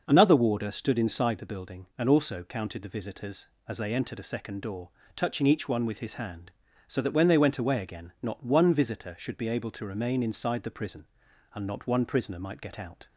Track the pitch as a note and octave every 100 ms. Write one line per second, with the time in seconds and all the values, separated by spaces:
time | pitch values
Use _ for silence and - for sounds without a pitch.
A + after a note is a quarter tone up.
0 | - D3+ G3 D3 A#2 G#2 G#2 - - A#2
1 | A2+ - A#2+ G#2 G2+ G2 F#2 F2+ F#2 -
2 | A#2+ D3 D3 F#2 F2 A#2 G#2+ G2+ G2 A2
3 | F#2+ - G2+ G2 - _ - G#2 G#2 A#2+
4 | - G#2 - A#2 - G2+ A2 F#2 F2 _
5 | _ - F3 - C#3 D#3 - A#2+ A#2 G#2+
6 | A2 - G#2+ E2+ E2+ _ _ _ _ -
7 | A2+ D3+ F3 D#3+ C#3+ C3+ B2 C3 F#2 E2+
8 | F2 _ A#2 - A#2+ D3 F3 D3 A2+ G#2+
9 | - E2+ - - A2+ A#2 A2+ - G#2 G2+
10 | A#2+ B2+ A#2 - A#2+ A#2+ - - G#2 -
11 | - _ _ _ _ G#2 G2 G2+ - B2
12 | A#2+ C3 - F2 F#2+ C2+ F#2+ - F2+ -
13 | -